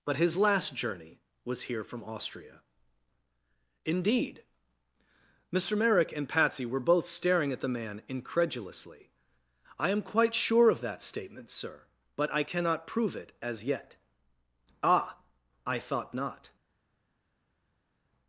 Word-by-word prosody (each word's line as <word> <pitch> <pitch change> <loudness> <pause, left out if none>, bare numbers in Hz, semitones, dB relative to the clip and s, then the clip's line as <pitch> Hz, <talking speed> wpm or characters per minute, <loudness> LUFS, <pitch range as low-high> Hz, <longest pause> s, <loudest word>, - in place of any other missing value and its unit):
But 145 -2 -1
his 170 +1 +3
last 200 -8 +4
journey 85 -8 -5 0.3
was 125 0 -2
here 115 -3 -4
from 115 +1 -11
Austria." 110 -1 -8 1.2
"Indeed!" 185 +9 0 1.1
Mister 185 +4 +3
Merrick 210 -6 +4
and 145 -3 -5
Patsy 155 -5 +3
were 130 +3 -2
both 170 +6 +3
staring 175 -3 +2
at 130 - -6
the 135 - -2
man 110 -4 -5
incredulously. 130 - -3 0.7
"I 155 +7 +1
am 205 +2 +1
quite 230 +2 +2
sure 230 0 +7
of - - -4
that - - -4
statement, - - -4
sir; - - -2 0.3
but 150 +1 -1
I 150 0 +2
cannot 165 +1 -1
prove 225 -4 -1
it, - - -12
as 115 -3 -4
yet." 135 -1 -4 0.8
"Ah! - - +3 0.5
I - - -1
thought - - -5
not." - - -6
160 Hz, 130 wpm, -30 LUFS, 125-185 Hz, 1.2 s, sure